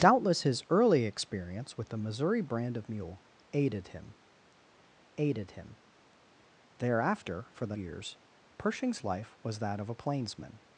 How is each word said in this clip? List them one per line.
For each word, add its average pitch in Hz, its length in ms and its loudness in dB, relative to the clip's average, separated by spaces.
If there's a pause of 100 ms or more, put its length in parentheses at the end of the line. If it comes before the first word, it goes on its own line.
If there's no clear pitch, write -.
Doubtless 202 400 8
his 131 300 2
early 180 340 6
experience 98 720 -6
with 113 120 -8
the 117 80 -6
Missouri 123 440 -2
brand 120 340 -2
of 113 140 -8
mule 98 340 -8 (300)
aided 127 360 0
him - 260 -14 (1040)
aided 127 340 0
him. - 260 -16 (1000)
Thereafter, 120 720 0
for - 160 -8
the 104 100 -6
years, 90 400 -10 (400)
Pershing's 220 440 -2
life 104 400 -4
was 107 180 -6
that 104 200 -2
of 104 100 -6
a 117 60 -6
plainsman. 110 640 -6 (180)